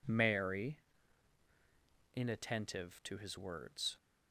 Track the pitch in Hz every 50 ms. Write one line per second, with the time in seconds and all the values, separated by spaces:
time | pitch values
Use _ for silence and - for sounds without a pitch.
0 | - - 113 113 113 113 104 98 98 92 95 98 107 135 151 - _ _ _ _
1 | _ _ - _ _ _ _ _ _ _ _ _ _ _ _ _ _ _ _ _
2 | _ _ - 127 123 120 110 - - - 120 110 107 - - 95 87 87 - -
3 | _ - 98 95 104 92 - 90 95 95 85 78 62 - - - - - - -
4 | _ _ _ _ _ _